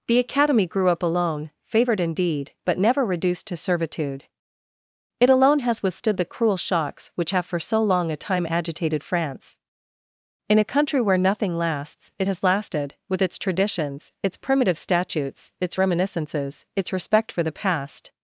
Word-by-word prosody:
The 235 +1 +4
Academy 260 -3 +3
grew 185 +2 +1
up 175 0 0
alone, 165 -3 -1
favored 230 -2 +2
indeed, 165 -4 -1
but 180 - +1
never 245 +8 +3
reduced 180 -2 -1
to 180 -4 -3
servitude; 155 -5 -2 1.0
it 245 - +6
alone 265 +3 +6
has 235 -5 -1
withstood 195 +2 0
the 180 - 0
cruel 215 +2 0
shocks 170 -4 -1
which 175 +2 -1
have 180 -3 +1
for 175 -1 -3
so 220 +7 +1
long 180 -5 +2
a 155 - -2
time 180 +2 -2
agitated 165 -2 -1
France; 165 -7 -4 0.9
in 210 - +5
a 215 - +6
country 280 +3 +1
where 195 -5 +3
nothing 190 -1 +1
lasts, 155 -3 -4
it 195 0 0
has 195 0 -2
lasted, 185 -7 0
with 190 0 0
its 185 - 0
traditions, 175 -7 -1
its 195 -2 -1
primitive 255 - +2
statutes, 175 -7 -1
its 180 +1 -3
reminiscences, 170 -6 -1
its 195 -1 -2
respect 215 +4 +2
for 170 - -1
the 160 - -2
past. 155 -7 -3
180 Hz, 165 wpm, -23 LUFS, 165-210 Hz, 1.0 s, it